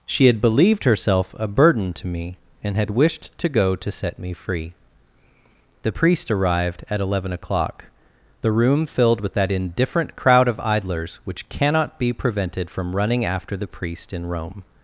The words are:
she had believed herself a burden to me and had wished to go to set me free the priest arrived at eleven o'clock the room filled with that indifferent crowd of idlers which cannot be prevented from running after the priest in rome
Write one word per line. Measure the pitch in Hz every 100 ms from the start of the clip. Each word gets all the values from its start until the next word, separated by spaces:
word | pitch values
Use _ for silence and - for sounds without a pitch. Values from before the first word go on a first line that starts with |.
she | - -
had | 127 113
believed | 113 110 202 220
herself | 131 107 - 95 92 -
a | 107
burden | 101 160 127 95
to | 87 92
me | 85 85 90 _ _
and | 104
had | 101 104
wished | 107 160 - - -
to | 170
go | 123 95
to | 95 104
set | - 92 -
me | 90
free | 92 - 87 80 - _ _ _ _ _ _ _ _ _ _
the | 110
priest | - 165 175 -
arrived | 101 92 87 87 - -
at | 104
eleven | 98 98 92
o'clock | 90 - 95 82 - - _ _ _ _ _
the | 113
room | 110 120 143 160
filled | - 117 113
with | 101
that | - 95
indifferent | 95 92 85 127 170 -
crowd | - 131 127 123
of | 110
idlers | 120 107 92 85 82 -
which | - 90 -
cannot | - 143 160 156 -
be | 120
prevented | 120 127 104 92 - 87
from | - 90 95
running | 104 123 92
after | 92 - 95
the | 98
priest | - 87 85 -
in | 87
rome | 87 87 82 90 - _